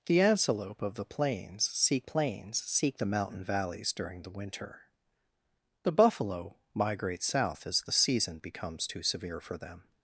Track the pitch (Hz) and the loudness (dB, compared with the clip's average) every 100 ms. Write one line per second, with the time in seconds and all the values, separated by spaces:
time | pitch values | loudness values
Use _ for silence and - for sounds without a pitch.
0 | - 175 202 208 - 107 98 104 101 104 | 4 6 6 6 4 2 -2 -4 -4 -4
1 | 98 - 143 101 92 98 - - - 135 | -6 0 0 0 -6 -4 -2 0 2 2
2 | - 156 147 98 95 - - - 143 - | 0 0 0 -2 -6 -6 -2 0 0 0
3 | 101 104 101 98 92 98 92 85 - - | 0 0 -2 -4 -2 0 0 -4 -6 -4
4 | 87 90 90 95 101 - - - - _ | -6 -6 -10 -8 -8 -8 -12 -14 -20 _
5 | _ _ _ _ _ _ _ _ - 156 | _ _ _ _ _ _ _ _ 2 6
6 | 226 - 104 87 87 - _ 107 107 104 | 6 6 -4 -4 -8 -14 _ 0 0 2
7 | 98 87 - 139 101 73 - - - - | -2 -2 0 2 0 -2 -2 -2 2 2
8 | - 123 - 80 82 - 87 82 - 90 | 4 2 0 -4 -10 -8 -8 -6 -6 -4
9 | - 90 90 80 - 85 - 87 - _ | -4 -4 -6 -6 -6 -10 -8 -14 -20 _